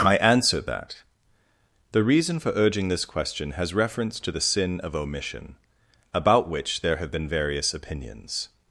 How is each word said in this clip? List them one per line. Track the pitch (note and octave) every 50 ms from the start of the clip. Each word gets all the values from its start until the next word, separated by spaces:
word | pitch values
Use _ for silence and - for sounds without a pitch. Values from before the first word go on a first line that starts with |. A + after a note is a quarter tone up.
| -
I | G2 G2+
answer | - - A2+ A#2+ B2+ A#2+ - - D2
that, | - - A1+ G1+ - - - - _ _ _ _ _ _ _ _ _ _ _ _ _ _ _ _ _ _
The | - A2 G#2+
reason | A#2 C#3+ E3 E3 E3+ E3+ D#3+
for | - C3 -
urging | G#2+ G#2+ G#2+ G#2 G#2 F#2+
this | F#2 F2+ F2+ -
question | - - E2 D2+ - - - D#2 C#2+
has | C#2 E2 F2+ E2 F2
reference | G#2 A2 A2+ - A#2+ A2+ G#2+ - -
to | - -
the | D#2 E2
sin | - - - G2+ F#2 F2+ F2+ F2+
of | - D#2+ D2+
omission, | D2+ D2 C#2+ D2 C#2+ - - - B1 - - C#2 _ _ _ _ _ _ _ _ _ _ _
about | - F2+ D#2+ G#2 A2 A#2+ E2+ E2+
which | D#2+ C#2+ - - - -
there | - E2+ D#2+
have | D#2 F2 C#2+
been | D2+ D#2+ D#2 C#2+
various | E2 D#2+ D2 D2 C#2+ C#2+ C#2+ - -
opinions. | D#2 - - D#2+ C#2+ B1+ A1+ G#1 A1 G1+ - - - - - _ _ _ _